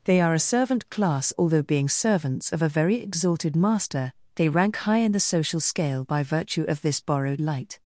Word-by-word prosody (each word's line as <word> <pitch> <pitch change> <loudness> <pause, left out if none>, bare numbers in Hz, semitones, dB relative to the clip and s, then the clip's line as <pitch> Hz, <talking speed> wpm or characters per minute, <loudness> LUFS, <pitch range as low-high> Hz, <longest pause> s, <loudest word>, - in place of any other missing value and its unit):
They 185 -1 +5
are 165 -1 +3
a 160 - +2
servant 245 +5 +1
class, 165 -10 0
although, 160 -3 +3
being 145 -1 0
servants 155 - 0
of 165 0 -2
a 160 - +3
very 165 +10 +1
exalted 170 -5 -1
master, 165 -9 0 0.2
they 165 -2 +2
rank 180 +7 +2
high 220 +2 +2
in 220 - +2
the 200 - 0
social 170 -3 +1
scale 140 -4 -1
by 150 +1 -1
virtue 155 +3 -2
of 155 -1 -3
this 150 -5 0
borrowed 140 0 -2
light. 155 -4 -5
165 Hz, 195 wpm, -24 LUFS, 145-190 Hz, 0.2 s, They